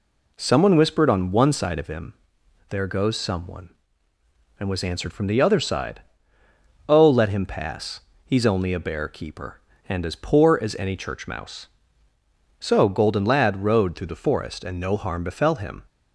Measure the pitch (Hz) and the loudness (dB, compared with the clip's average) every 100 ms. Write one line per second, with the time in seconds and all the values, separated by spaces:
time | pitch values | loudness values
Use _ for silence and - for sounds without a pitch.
0 | _ _ _ _ - 131 202 160 156 - | _ _ _ _ 2 4 6 6 4 2
1 | 147 101 92 104 139 143 95 78 - 80 | 2 2 2 4 4 2 -4 -4 -6 -10
2 | 85 _ _ _ _ _ _ 101 95 95 | -12 _ _ _ _ _ _ -6 -4 0
3 | 107 110 - 90 85 85 87 _ _ _ | 0 -2 -4 -6 -6 -14 -18 _ _ _
4 | _ _ _ _ _ _ 98 95 92 90 | _ _ _ _ _ _ -4 -2 -4 -4
5 | 87 - 98 113 170 202 - 78 58 - | -8 -6 -2 2 2 2 0 -4 -6 -12
6 | _ _ _ _ _ _ _ _ - 151 | _ _ _ _ _ _ _ _ 2 6
7 | 160 120 107 101 95 73 78 - - - | 6 6 2 0 -4 -8 -10 -10 -14 -16
8 | _ _ _ 127 113 95 92 90 95 76 | _ _ _ 2 2 2 0 -2 -4 -6
9 | 76 - 78 - 73 - _ _ - 92 | -8 -10 -14 -12 -14 -14 _ _ -8 -6
10 | 82 - - 147 160 160 110 - 95 95 | -6 -8 2 4 6 4 -2 -6 -6 -6
11 | - 65 - 55 - - - _ _ _ | -8 -12 -10 -12 -12 -18 -20 _ _ _
12 | _ _ _ _ _ _ - 233 113 92 | _ _ _ _ _ _ 0 4 4 4
13 | 107 101 101 143 113 98 104 113 95 80 | 2 2 0 2 2 0 0 2 2 -4
14 | 90 - - 113 - - 90 90 92 101 | -10 -4 -2 -2 -4 -12 -10 -6 -4 -4
15 | 92 85 87 - 151 139 87 50 - _ | -4 -6 -6 -2 -2 -2 -8 -12 -18 _
16 | _ | _